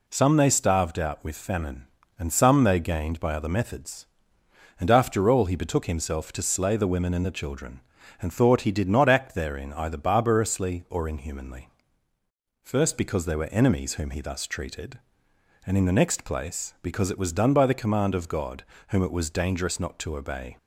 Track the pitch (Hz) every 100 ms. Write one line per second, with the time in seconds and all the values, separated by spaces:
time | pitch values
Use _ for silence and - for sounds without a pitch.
0 | _ - 135 151 139 - 101 95 87 90
1 | 78 73 80 - - 92 78 65 - _
2 | _ - 85 - 127 143 113 90 82 80
3 | 78 80 80 76 78 95 - 65 71 -
4 | - _ _ _ _ _ - _ 90 123
5 | 123 104 95 131 92 87 82 147 - 82
6 | - 80 - - - - 92 110 98 90
7 | 87 90 92 - 73 69 62 64 _ _
8 | - - 90 - 123 123 113 101 92 113
9 | 135 127 - - 78 69 69 71 82 78
10 | 90 107 117 110 107 - 92 87 - 87
11 | 80 78 73 69 65 64 - _ _ _
12 | _ _ _ _ _ _ - 127 156 -
13 | 98 98 82 78 78 104 131 76 69 -
14 | 71 71 71 69 - - 67 - - -
15 | _ _ _ _ _ _ - 98 92 98
16 | 170 - - 64 78 - - _ 90 -
17 | 95 98 92 85 120 143 131 127 110 107
18 | 101 92 85 80 67 65 - - _ 95
19 | 90 87 78 95 90 90 87 - 87 -
20 | - 73 69 67 64 -